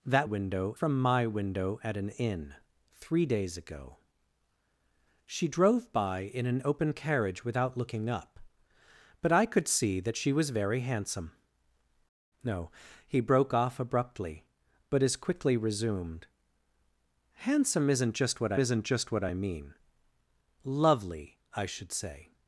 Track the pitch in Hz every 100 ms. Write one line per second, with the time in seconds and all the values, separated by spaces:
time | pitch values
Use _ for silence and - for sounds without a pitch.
0 | 127 135 123 101 98 95 95 110 160 135
1 | 127 123 117 107 98 95 95 107 113 101
2 | 101 - 117 92 71 71 _ _ _ _
3 | - 165 156 110 92 85 - 73 65 -
4 | _ _ _ _ _ _ _ _ _ _
5 | _ _ _ - 165 165 190 240 - -
6 | 98 92 98 123 123 127 139 147 156 147
7 | 151 143 101 92 120 120 127 123 120 110
8 | 110 113 - - - _ _ _ _ -
9 | - _ 165 170 226 196 156 - 110 92
10 | 101 113 143 139 151 113 101 123 123 117
11 | 98 - 80 _ _ _ _ _ _ _
12 | _ _ _ _ 127 95 80 - - -
13 | _ 131 113 131 135 117 123 123 123 123
14 | 123 - 87 78 _ _ _ _ _ 139
15 | 131 - - 180 139 123 110 104 113 98
16 | 85 82 - _ _ _ _ _ _ _
17 | _ _ _ - 247 294 269 170 143 131
18 | 120 - 127 - 110 101 123 117 - 123
19 | - 110 95 90 98 80 71 - _ _
20 | _ _ _ _ _ _ 131 139 160 135
21 | 95 80 71 _ _ - 98 - 95 -
22 | 95 71 - _